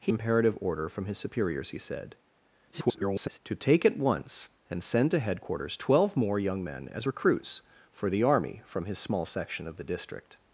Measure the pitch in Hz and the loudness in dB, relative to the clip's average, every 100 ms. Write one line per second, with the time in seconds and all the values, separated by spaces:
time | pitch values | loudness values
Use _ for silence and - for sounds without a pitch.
0 | - 113 110 113 113 101 95 78 80 - | 2 0 4 6 6 4 -2 -2 -4 -4
1 | 98 101 - - 95 71 - - - 67 | -4 -4 -4 0 0 0 -6 -8 -8 -8
2 | - - _ _ _ _ _ - 123 - | -8 -16 _ _ _ _ _ 0 0 0
3 | 98 98 - - - 107 - 170 - 139 | -2 -2 -4 -8 -8 -2 4 6 6 4
4 | 135 76 - - - _ _ 90 - 117 | 2 0 -2 -10 -10 _ _ -6 0 2
5 | 143 170 110 92 - 76 71 - - 143 | 4 2 0 -2 -4 -4 -4 -6 4 4
6 | 202 147 107 101 98 95 85 67 69 - | 4 2 2 2 0 -2 -4 -8 -8 -6
7 | 127 - - - - - _ - _ - | -6 0 2 2 -2 -10 _ -20 _ -6
8 | 101 98 123 135 73 104 - - 98 98 | -2 2 4 4 2 -8 -8 -6 -4 -6
9 | - 98 82 95 82 - 82 80 - 87 | -2 -2 -2 -4 -6 -8 -8 -10 -6 -6
10 | - - _ - _ | -6 -12 _ -20 _